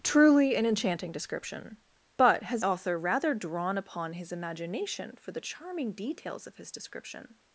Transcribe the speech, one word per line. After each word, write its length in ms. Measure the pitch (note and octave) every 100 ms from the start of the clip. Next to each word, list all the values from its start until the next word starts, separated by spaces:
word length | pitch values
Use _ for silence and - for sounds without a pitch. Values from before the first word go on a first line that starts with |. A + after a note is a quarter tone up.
Truly 520 | - D4 D4+ C#4+ C#4
an 100 | A#3
enchanting 460 | A3+ A3 G3+ E3+ E3+
description! 640 | E3 - - - D3 - G#3+ _ _ _ -
But 260 | B3 -
has 200 | F#3+ A#3
author 340 | G3 F3+ F#3 E3+
rather 380 | F3 A#3+ D#4
drawn 420 | A#3 E3 E3+ F3+ G3
upon 360 | F#3+ F3 E3
his 200 | F3 E3+
imagination 800 | F3 E3+ E3 E3+ G#3 G4 - F#3 -
for 140 | -
the 100 | G#3
charming 540 | - - F4 F4+ A#3+
details 540 | F#3 A3 E4+ - - -
of 100 | -
his 140 | -
description? 680 | - - - - - - A3 _